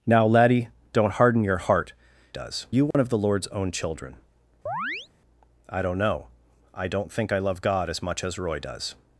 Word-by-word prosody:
"Now, 115 -1 +7
laddie, 120 +1 +6 0.2
don't 105 -4 +3
harden 120 -2 +5
your 95 -3 +1
heart, - - +1 0.4
does - - -7
you 135 +5 +4
one 145 -2 +3
of 125 - -3
the 115 - +2
Lord's 100 -2 0
own 95 -3 -4
children?" 70 -6 -6 1.5
"I 90 - -3
don't 90 -1 -2
know. 105 -8 -1 0.5
I - - -5
don't 100 +1 -3
think 110 -3 -3
I 100 - +3
love 95 -1 -3
God 95 -4 0
as 80 - -4
much - - -4
as - - -5
Roy - - -4
does." - - -7
105 Hz, 185 wpm, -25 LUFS, 95-115 Hz, 1.5 s, Now